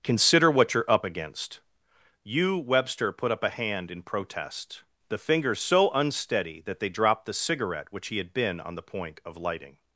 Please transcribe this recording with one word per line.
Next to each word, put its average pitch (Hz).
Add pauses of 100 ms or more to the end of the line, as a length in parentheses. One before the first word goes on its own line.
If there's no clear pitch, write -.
Consider 160
what 131
you're 113
up 107
against. 82 (640)
You" 180 (100)
Webster 127
put 117
up 107
a 104
hand 101
in 87
protest, - (240)
the 107
fingers 143
so 190
unsteady 101
that 95
they 98
dropped 110
the 110
cigarette 98
which -
he 107
had 90
been 101
on 87
the 85
point 85
of 82
lighting. 82 (180)